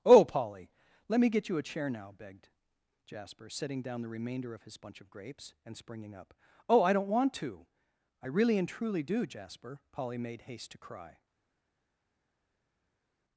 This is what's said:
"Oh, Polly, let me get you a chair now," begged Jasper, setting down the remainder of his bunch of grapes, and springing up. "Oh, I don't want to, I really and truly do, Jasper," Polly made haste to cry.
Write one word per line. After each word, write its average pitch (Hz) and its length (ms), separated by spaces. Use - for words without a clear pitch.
"Oh, 208 200
Polly, 104 460
let 226 120
me 240 100
get 208 180
you 185 100
a 143 60
chair 147 260
now," 104 220
begged 98 380
Jasper, 107 440
setting 139 320
down 120 200
the 117 60
remainder 120 460
of 110 100
his - 140
bunch - 240
of 98 80
grapes, 113 440
and 113 120
springing 107 360
up. 92 200
"Oh, 226 160
I 185 100
don't 196 140
want 247 280
to, 98 300
I - 60
really 208 320
and 180 100
truly 208 340
do, 196 240
Jasper," 120 540
Polly 123 260
made 117 240
haste - 300
to - 60
cry. 87 420